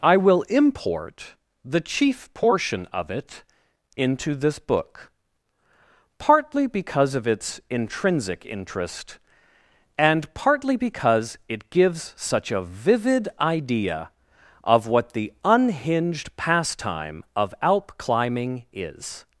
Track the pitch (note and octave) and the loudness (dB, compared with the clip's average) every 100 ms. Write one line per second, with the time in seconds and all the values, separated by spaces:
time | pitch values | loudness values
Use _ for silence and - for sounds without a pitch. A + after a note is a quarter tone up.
0 | D3+ G3 F#3+ F3+ - A#3+ D4 - F#2+ E2 | 4 4 4 2 2 4 4 2 -6 -6
1 | D#2+ - - _ _ _ C3 E3 - - | -8 -16 -20 _ _ _ -4 -4 -4 0
2 | C#4+ B3 - - A3+ F#3+ - G2 F2+ F#2 | 0 0 -10 0 2 2 0 -6 -6 -8
3 | E2+ G#2 - - _ _ _ _ _ - | -6 -8 -8 -20 _ _ _ _ _ -2
4 | C3 C3 D#3+ C#3+ D3 D3 - G2 - - | 0 0 -4 0 -2 -2 -2 -2 -2 -18
5 | - _ _ _ _ _ _ _ _ _ | -20 _ _ _ _ _ _ _ _ _
6 | _ _ - D4+ D4 C#4 C4+ G3+ E3+ - | _ _ 4 4 4 -2 -2 -2 -2 0
7 | C#3 C3+ A2+ G#2+ - - _ B2 A2 - | 2 2 -2 -2 -4 -12 _ -4 -4 -2
8 | G3 E3 F#2+ E2+ - G#2 F#2 G2 F2 - | 0 0 -2 -8 -8 -10 -8 -6 -6 -8
9 | - - _ _ _ _ _ _ _ - | -16 -20 _ _ _ _ _ _ _ 2
10 | D#3 D#3+ D3+ - C4+ D4 C4+ C4 A#3+ - | 2 2 -2 -2 0 0 0 -2 -2 0
11 | B2 A2+ A2+ - - A2 - F3 F#3 E3 | 2 2 0 -12 -12 -12 -2 2 2 2
12 | - - - A2+ - G#2 F2+ F#2 C3+ A#3 | -12 -12 -4 -4 -2 -4 -4 -4 2 2
13 | A3+ C4 G#3 - D3+ E3 C3 A#2 F#2+ D#2+ | 2 0 -2 -4 -2 -2 -2 -2 0 -4
14 | D#2+ _ _ _ _ _ - A#2 A2 A#2+ | -10 _ _ _ _ _ 4 4 6 0
15 | A#2+ A#2 A2 _ F#3+ A#3 B3+ D#3 D#3+ E3 | 0 -6 -6 _ 2 4 4 -2 -2 0
16 | E3+ D#3+ - - - E3+ D#3+ - G#2+ D#2+ | 0 -4 -10 -8 0 0 0 -6 -6 -6
17 | D#2 D#2 - - G2+ - D#3+ G3+ - - | -8 -12 -6 -2 -2 0 0 0 -2 -12
18 | - A#2 A#2+ A#2+ B2 B2+ A#2+ F#2+ E2 - | -2 0 0 -2 -4 -8 -12 -10 -10 -10
19 | - - _ _ | -16 -16 _ _